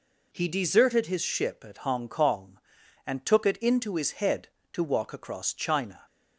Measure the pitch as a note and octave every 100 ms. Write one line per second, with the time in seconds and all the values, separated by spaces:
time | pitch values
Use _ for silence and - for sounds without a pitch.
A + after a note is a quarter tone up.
0 | _ _ _ - F3 F#3 F3+ G#3 B3+ A#3
1 | E3+ F3+ - - A#2+ - A2 - C#3 B2+
2 | A#2+ - D3 G#2 F#2+ F#2+ _ _ - _
3 | - C3+ - A3 G#3 F#3+ A#3 B3 A3+ F3
4 | C#3+ - G3+ G2+ - _ _ - D#3+ B2
5 | G#2+ C#3 - F#2+ - - - D3+ A2+ F#2
6 | - _ _